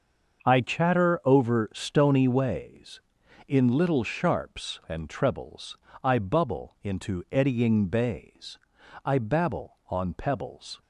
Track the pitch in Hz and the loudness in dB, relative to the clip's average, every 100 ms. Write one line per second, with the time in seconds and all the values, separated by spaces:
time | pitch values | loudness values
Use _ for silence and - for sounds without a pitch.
0 | _ _ _ _ - 131 117 - 170 175 | _ _ _ _ 2 2 2 -2 0 2
1 | 175 170 131 139 117 120 107 - - 156 | 2 0 4 4 4 0 -2 -6 -2 2
2 | 143 135 131 127 131 95 62 - - - | 4 4 4 2 -2 -4 -8 -20 -20 -20
3 | _ _ _ - - 135 123 123 139 143 | _ _ _ -20 -2 2 4 4 2 0
4 | 107 - 175 107 67 - - - - 82 | -2 -2 0 0 -4 -14 -14 -14 -10 -8
5 | 78 - 135 82 64 - - - _ - | -8 -2 -2 -2 -12 -16 -18 -20 _ -6
6 | 131 127 95 160 147 76 62 _ 101 95 | 0 0 0 0 0 -4 -8 _ -6 -6
7 | - 90 - - 139 117 117 110 95 113 | -4 -6 -2 0 0 2 2 4 2 0
8 | 120 - - _ - - _ _ - - | -2 -6 -14 _ -20 -20 _ _ -20 -10
9 | 147 139 107 151 175 - 107 _ _ 92 | -2 -2 0 0 0 -4 -10 _ _ -4
10 | 90 - - 120 123 67 - - | -4 -4 -4 -4 -6 -12 -18 -18